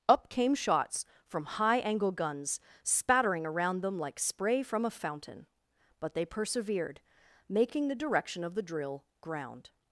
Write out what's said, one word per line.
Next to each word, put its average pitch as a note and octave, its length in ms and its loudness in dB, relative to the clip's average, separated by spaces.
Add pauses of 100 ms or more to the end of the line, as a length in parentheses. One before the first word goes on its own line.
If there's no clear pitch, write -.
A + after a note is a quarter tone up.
Up B3+ 200 6
came B3+ 260 2
shots - 500 0 (200)
from D#3 200 -4
high A3 340 2
angle G#3 320 0
guns, D3 480 -4 (240)
spattering G#3+ 640 4
around F3 380 0
them F#3+ 180 -2
like C#3+ 200 -6
spray A#3+ 440 0
from A#3 220 -2
a G#3+ 60 -2
fountain; D3 540 -8 (540)
but D#3 140 -4
they E3 100 -2
persevered, G3+ 800 -4 (460)
making B3+ 400 0
the C#4 80 -2
direction G3+ 480 -2
of E3+ 100 -6
the G#3+ 80 -2
drill D3 440 -6 (160)
ground. C3 500 -10 (200)